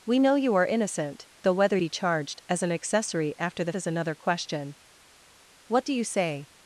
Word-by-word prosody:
We 240 +3 +3
know 270 +1 +6
you 265 -6 +3
are 180 0 +6
innocent 180 -10 -2
though 190 - +5
whether 200 +2 +4
be 175 -4 +1
charged 160 -3 -2
as 180 +1 0
an 180 -2 0
accessory 165 -4 0
after 175 +1 -2
the 170 - -3
is 185 - -5
another 165 -1 -2
question. 155 -4 -3 0.9
What 250 +3 +3
do 285 - -1
you 240 -3 0
say?" 160 -9 -2
180 Hz, 190 wpm, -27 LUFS, 165-210 Hz, 0.9 s, know